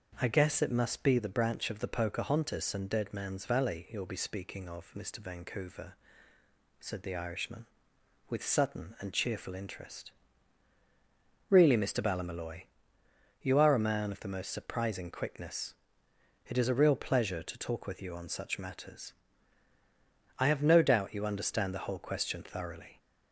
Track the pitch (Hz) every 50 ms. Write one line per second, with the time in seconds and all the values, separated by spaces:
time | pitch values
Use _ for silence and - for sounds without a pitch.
0 | _ _ - - 139 117 - 151 147 151 - - 147 - 123 117 120 - - -
1 | _ 139 127 120 104 98 - - 113 117 117 - - - 107 107 - - - -
2 | 113 107 - - - - 143 160 151 - - 85 - - - 98 95 101 - 110
3 | 104 - - 101 98 95 95 92 - - 120 131 139 113 85 82 - - - 104
4 | 92 - 95 - - - - 98 90 - - 98 92 87 85 85 - - - 101
5 | 92 - - - 104 92 90 87 87 - - 101 95 92 - - 82 90 - _
6 | _ - - - - - _ _ _ _ _ _ _ _ _ _ - - - 98
7 | - 95 90 87 87 87 87 - - - - 110 117 _ _ _ _ _ _ _
8 | _ _ _ _ _ - 120 110 - - - - 143 135 - - 87 87 - -
9 | 101 98 - - - 123 113 98 - 95 92 92 101 92 - - 87 - - -
10 | - - _ _ _ _ _ _ _ _ _ _ _ _ _ _ _ _ _ _
11 | _ _ _ _ _ _ _ _ _ _ 196 185 175 151 127 107 104 - - -
12 | 101 107 92 90 90 87 85 85 82 80 80 82 - _ _ _ _ _ _ _
13 | _ _ _ _ _ _ _ _ - 135 131 143 151 151 143 113 107 110 107 107
14 | 107 101 98 - - 101 95 95 87 - - - - - - 120 117 117 101 95
15 | 90 87 - - 131 - _ - 87 80 - - - - - _ _ _ _ _
16 | _ _ _ _ _ _ _ _ _ - 123 127 120 120 123 120 147 151 139 -
17 | - - 139 127 113 98 92 82 80 - - - - - 120 - - - 92 -
18 | 95 90 85 87 85 85 - - 87 - - - 92 92 90 - - - - -
19 | - - _ _ _ _ _ _ _ _ _ _ _ _ _ _ _ _ _ _
20 | _ _ _ _ _ _ _ - 131 143 151 135 147 151 165 170 156 151 123 107
21 | 98 - - 104 101 107 104 95 - - - 113 101 95 92 95 - - 98 90
22 | - - 104 92 - - - 87 - - - 92 90 87 85 82 - - - -
23 | _ _ _ _ _ _